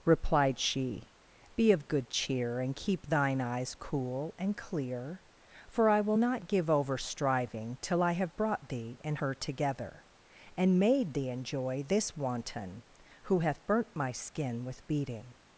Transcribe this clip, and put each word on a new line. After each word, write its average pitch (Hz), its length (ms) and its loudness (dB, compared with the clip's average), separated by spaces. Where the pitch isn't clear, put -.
Replied 147 520 4
she, 127 520 -4
"Be 226 160 6
of 160 160 4
good 135 220 0
cheer 123 500 -2
and 131 160 -2
keep - 320 -2
thine 139 320 2
eyes 123 360 -2
cool 135 640 -4
and 196 200 -2
clear, 131 640 -6
for 220 220 4
I 208 120 6
will 214 160 2
not 233 320 2
give 170 240 2
over 139 260 2
striving 123 840 -2
till 180 220 0
I 175 100 2
have 175 240 -4
brought 214 320 -2
thee 117 340 -8
and 151 160 -2
her 139 200 -2
together, 131 720 -4
and 185 220 6
made 214 340 4
thee 135 160 -2
enjoy 131 540 -4
this 190 320 0
wanton 117 680 -6
who 185 160 2
hath 160 260 0
burnt 220 300 0
my 135 160 -2
skin 123 520 -6
with 127 240 -10
beating." 123 460 -4